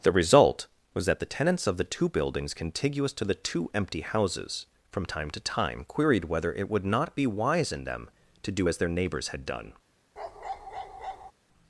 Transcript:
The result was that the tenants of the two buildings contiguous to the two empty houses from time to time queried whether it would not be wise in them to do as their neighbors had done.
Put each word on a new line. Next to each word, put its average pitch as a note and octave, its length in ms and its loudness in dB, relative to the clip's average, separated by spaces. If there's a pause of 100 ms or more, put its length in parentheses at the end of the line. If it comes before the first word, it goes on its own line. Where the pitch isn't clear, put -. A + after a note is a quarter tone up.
The F2 80 6
result F2+ 560 6 (260)
was G2 120 -2
that E2+ 140 4
the - 60 -4
tenants F3 420 0
of F#2 100 0
the F#2 60 0
two - 260 0
buildings C#2+ 440 -2
contiguous C#3 600 -2
to - 120 -4
the G2 100 2
two - 380 -4
empty F2+ 260 -2
houses - 640 -2 (260)
from F#2 140 -2
time D2+ 260 -6
to - 80 -10
time D2+ 480 -4
queried C3 380 4
whether D#2+ 280 0
it G2+ 160 -4
would G2+ 160 0
not B2 300 0
be C#3 100 0
wise B2+ 460 0
in C#2 120 -6
them A#1+ 240 -8 (340)
to G#2 100 -4
do F#2 180 4
as - 100 2
their F2+ 120 0
neighbors E2+ 400 0
had C2+ 160 -8
done. A1+ 280 -8 (2000)